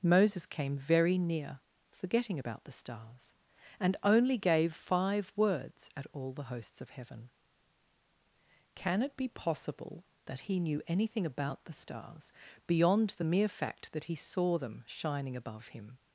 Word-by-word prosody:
Moses 180 +1 +6
came 140 -2 -3
very 165 +6 +5
near 165 -6 -2 0.4
forgetting 205 - 0
about 120 -4 -7
the - - -14
stars, 120 0 -11 0.4
and 185 +1 +2
only 235 +5 +6
gave 165 -4 +4
five 190 +3 0
words 195 -10 0
at 140 - -7
all 130 -2 -6
the 145 +2 -8
hosts 120 -3 -9
of - - -12
heaven. 120 -3 -13 1.4
Can 185 +4 0
it 275 +1 -3
be 260 -1 -1
possible 165 - -5 0.2
that 130 - -7
he 190 -3 -1
knew 155 -3 -1
anything 215 +3 0
about 140 -1 -4
the 165 - -11
stars - - -10 0.4
beyond 190 +5 +5
the 170 - -2
mere 180 +6 +3
fact 200 - -7
that 155 -1 -4
he 170 - -4
saw 175 +2 0
them 125 -4 -9
shining 140 -1 -4
above 115 -2 -10
him? 115 +3 -15
165 Hz, 150 wpm, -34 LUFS, 135-190 Hz, 1.4 s, Moses